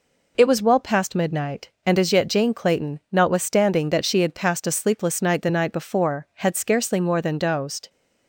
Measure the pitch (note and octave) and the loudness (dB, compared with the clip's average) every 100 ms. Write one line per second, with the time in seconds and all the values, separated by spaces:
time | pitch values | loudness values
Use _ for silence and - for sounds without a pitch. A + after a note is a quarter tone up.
0 | _ _ _ - B3 A#3+ G#3+ B3+ - G#3 | _ _ _ 2 4 4 2 2 2 -2
1 | F#3+ F3 E3 D#3 C#3+ C#3 - _ - F#3 | 0 -2 -2 -2 -6 -8 -14 _ 0 2
2 | F3+ F#3+ - G3+ A#3 A3+ F3+ E3 D3+ D3 | 4 2 2 0 0 0 -2 -2 -4 -8
3 | _ F#3 F3+ F3+ - G#3 G3+ E3 D3+ D#3+ | _ 2 2 2 0 2 2 2 0 -2
4 | - F#3+ F3 - F#3 F3 - - G#3 A3 | 0 0 0 0 -4 -2 -4 -2 -2 0
5 | F3 - F3+ E3+ F3 E3+ E3 E3 - G3 | -2 -2 0 0 0 0 -2 -4 -4 -2
6 | E3 C#3+ - - F#3+ - - A3+ - F#3+ | 0 -2 -10 -4 -4 -2 -2 -2 0 -2
7 | F3 E3+ E3 D3+ E3 D#3 C#3 - - _ | 0 0 -2 -2 -2 -2 -4 -10 -14 _
8 | _ _ | _ _